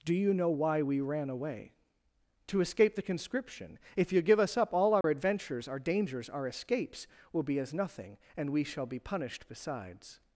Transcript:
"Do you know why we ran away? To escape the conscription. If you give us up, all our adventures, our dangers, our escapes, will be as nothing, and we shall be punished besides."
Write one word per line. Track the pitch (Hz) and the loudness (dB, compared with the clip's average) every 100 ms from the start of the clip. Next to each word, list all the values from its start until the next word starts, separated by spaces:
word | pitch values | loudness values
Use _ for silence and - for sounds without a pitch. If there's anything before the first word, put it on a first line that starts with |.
"Do | 156 | 0
you | 175 202 | 2 2
know | 190 170 | 2 2
why | 147 156 156 | 2 2 2
we | 139 139 | 2 0
ran | 139 151 135 | 0 -2 -4
away? | 127 151 110 101 _ _ _ _ _ _ _ - | -4 -6 -8 -12 _ _ _ _ _ _ _ -2
To | 196 | 0
escape | 175 - 214 | 0 4 4
the | 202 | 4
conscription. | - 175 - 254 - - 160 - - | -4 -4 -2 -4 -4 -14 -14 -16 -6
If | - 180 | -2 4
you | 185 | 4
give | 160 214 | 6 6
us | 196 240 | 6 2
up, | 220 | 2
all | 175 208 | 4 4
our | 208 170 | 4 4
adventures, | 143 190 202 - 123 120 | 2 0 0 -4 -6 -4
our | 135 | -4
dangers, | 131 196 190 127 113 | 0 0 0 -4 -6
our | 143 131 | -4 -4
escapes, | - - 247 165 - - - - | -6 -2 -2 -2 -8 -18 -20 -4
will | 170 | -2
be | 143 139 | 0 0
as | 131 | -2
nothing, | 160 196 - 95 104 _ | -4 -4 -6 -14 -16 _
and | - 143 | -6 -2
we | 147 | 0
shall | 143 - 127 | -2 -4 -6
be | 127 | -8
punished | - 196 127 - - | -6 -6 -6 -8 -14
besides." | 113 - 127 92 90 - - _ | -10 -6 -6 -8 -14 -18 -20 _